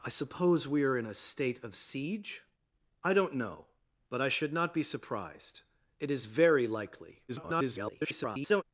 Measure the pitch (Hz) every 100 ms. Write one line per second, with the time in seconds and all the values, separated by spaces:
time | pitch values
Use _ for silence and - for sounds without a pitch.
0 | - - 139 - 180 165 135 147 139 127
1 | 113 101 - - 131 120 113 95 - 131
2 | 147 208 202 - _ _ _ _ _ _
3 | 170 196 180 139 110 - - _ _ _
4 | _ 123 135 - 151 165 170 165 147 131
5 | - 113 85 - - - _ _ _ _
6 | 147 139 107 120 165 147 117 110 104 -
7 | 82 - - 127 175 165 135 107 104 -
8 | 156 - 131 110 143 208 -